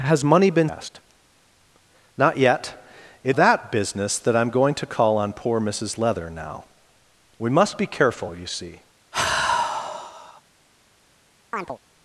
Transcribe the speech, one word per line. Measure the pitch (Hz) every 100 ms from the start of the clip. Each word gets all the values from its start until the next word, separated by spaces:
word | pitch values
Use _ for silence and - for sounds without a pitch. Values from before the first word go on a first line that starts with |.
"Has | 131 160
money | 147 170 196
been | 165 156
asked. | - - - _ _ _ _ _ _ _ _ _ _ _ -
"Not | 143 135
yet. | 127 143 - - - - - -
It | 131
that | 135 196 226 -
business | 113 101 101 101 -
that | -
I'm | 117 120
going | 123 139
to | 147 -
call | - 113 107
on | 104
poor | - 123 113
Missus | 107 101 107 -
Leather | 113 95 82
now. | 82 78 - - _ _ _ _ _ _ _
We | 117
must | 147 202 -
be |
careful, | 196 - 135 - 92
you | 85 90
see. | - 87 82 _ _ _ - - - - 960 - - - - - - - - _ _ _ _ _ _ _ _ _ _ _ 220 175 123 _ _